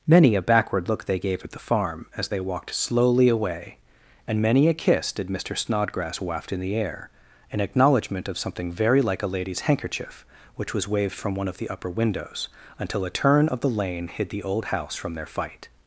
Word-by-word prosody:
Many 160 -7 +9
a 100 - +2
backward 100 -3 +3
look 110 - -1
they 95 -1 0
gave 95 0 -3
at - - -11
the - - -13
farm, - - -1
as - - -2
they 100 - -3
walked 95 -1 -5
slowly 125 +1 +5
away; 100 -8 -1 0.5
and 110 0 0
many 130 +8 +5
a 165 - +5
kiss 160 - +2
did 95 -3 -5
Mister 95 -1 -5
Snodgrass 105 -6 -2
waft 85 -3 -5
in 95 - -2
the 95 +3 -3
air, 110 -6 -4 0.4
in 105 - -4
acknowledgment 110 -3 +3
of - - -4
something 90 -1 -5
very 115 +9 +4
like 105 -4 -1
a 95 -2 -3
lady's 90 -1 -3
handkerchief, - - -2 0.3
which - - -6
was 100 -1 -2
waved 100 -2 -1
from 100 -2 -3
one 100 0 -3
of 90 0 -7
the - - -5
upper 95 -1 -6
windows, 110 +2 -2 0.3
until 100 -3 -3
a 90 - -3
turn 145 - +5
of 125 -4 -3
the 140 - +2
lane 90 -6 -3
hid 90 +2 -5
the 100 - -6
old 100 +3 -2
house - - -3
from 85 -1 -6
their 80 -1 -6
fight. - - -7
100 Hz, 210 wpm, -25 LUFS, 90-115 Hz, 0.5 s, Many